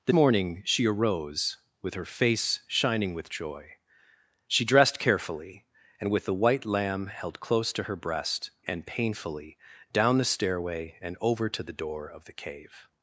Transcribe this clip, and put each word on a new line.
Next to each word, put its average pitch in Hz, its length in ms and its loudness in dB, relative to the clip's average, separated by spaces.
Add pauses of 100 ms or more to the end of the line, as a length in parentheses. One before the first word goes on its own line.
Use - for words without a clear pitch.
The 131 80 4
morning 104 540 4
she - 200 0
arose 101 720 0 (240)
with 92 140 -6
her 90 100 -6
face - 640 0
shining 107 460 0
with 82 160 -8
joy. 73 480 -10 (720)
She - 180 0
dressed 135 340 6
carefully 92 680 0 (360)
and 101 100 0
with 101 140 2
the 98 80 0
white 117 320 2
lamb 98 420 0
held 92 320 -8
close 113 340 0
to 101 120 -4
her 104 100 -4
breast, 82 560 -6 (160)
and 87 180 -6
painfully 80 720 -6 (340)
down 117 260 4
the 131 80 4
stairway 87 760 -2
and 90 180 -8
over 113 300 0
to - 140 -6
the 80 100 -10
door 76 340 -8
of 78 180 -18
the - 80 -18
cave. - 560 -14 (140)